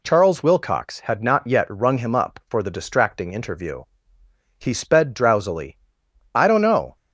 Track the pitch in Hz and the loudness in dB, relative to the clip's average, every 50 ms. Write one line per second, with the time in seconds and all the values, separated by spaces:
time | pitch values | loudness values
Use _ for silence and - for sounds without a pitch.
0 | _ - 165 165 185 190 175 - - 156 180 175 - - 90 60 - - - - | _ 2 4 4 6 4 2 2 2 2 2 2 2 -2 -4 -4 -4 -10 -18 -10
1 | - - 113 104 113 120 135 143 - 120 123 117 - - 104 98 117 123 135 120 | -6 -6 -4 -2 0 0 0 0 0 0 0 0 0 -2 -4 -2 0 0 0 0
2 | 120 117 117 123 - - _ - _ _ - 113 95 98 85 87 - - - 131 | -2 -2 -2 -2 -2 -2 _ -20 _ _ -4 -4 -4 -4 -8 -8 -12 -2 2 2
3 | 113 104 - - 92 87 92 110 117 - 87 80 90 80 69 64 - _ _ _ | 2 2 0 -8 -10 -8 -8 -10 -8 -8 -10 -8 -8 -10 -10 -10 -14 _ _ _
4 | _ _ _ _ - _ _ _ _ _ _ _ - 120 113 - - _ 160 160 | _ _ _ _ -20 _ _ _ _ _ _ _ -6 -6 -4 -4 0 _ 2 2
5 | 160 139 110 - 123 117 110 104 95 98 85 80 71 69 - _ _ _ _ _ | 2 0 -2 0 2 2 2 2 0 -4 -6 -6 -8 -10 -14 _ _ _ _ _
6 | _ _ _ _ _ _ _ 117 160 202 226 214 208 220 220 151 - 64 - _ | _ _ _ _ _ _ _ 2 2 4 2 2 2 2 0 0 -2 -4 -14 _
7 | _ _ | _ _